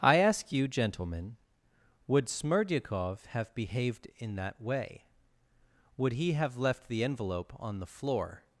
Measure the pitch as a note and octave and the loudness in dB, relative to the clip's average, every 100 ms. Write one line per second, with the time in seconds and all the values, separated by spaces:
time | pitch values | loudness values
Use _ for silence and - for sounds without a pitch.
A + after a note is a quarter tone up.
0 | C3 D#3+ G3+ G#3 - C#3 C3+ C3 A2+ - | 8 8 6 4 0 0 2 2 0 0
1 | F2 E2 F#2+ A#2 _ _ _ _ _ _ | -4 -4 -8 -14 _ _ _ _ _ _
2 | - C#3 A#2+ - D3+ F#3 G#3 D3 - G2 | 2 2 2 -4 0 0 2 -2 -2 -2
3 | F2+ F#2+ - A#2+ A2 - G2 A#2+ B2 A2 | -2 -6 -6 -6 -4 -6 -4 -2 -2 -4
4 | - - A2+ G2 F#2+ - A2+ C3+ G#2+ - | -14 -10 -8 -6 -6 -8 -4 -4 -4 -12
5 | _ _ _ _ _ _ _ _ _ - | _ _ _ _ _ _ _ _ _ -2
6 | C3 A#2+ F3 D3+ D3 B2 C3 B2 - A2+ | -2 0 0 2 0 0 0 0 -4 0
7 | B2 C3+ G2 F2+ F2+ - A2+ G2+ F2 - | 0 0 -2 -2 -4 -10 -8 -6 -8 -6
8 | C#3 A#2+ F2 F2 _ _ | -2 0 -2 -8 _ _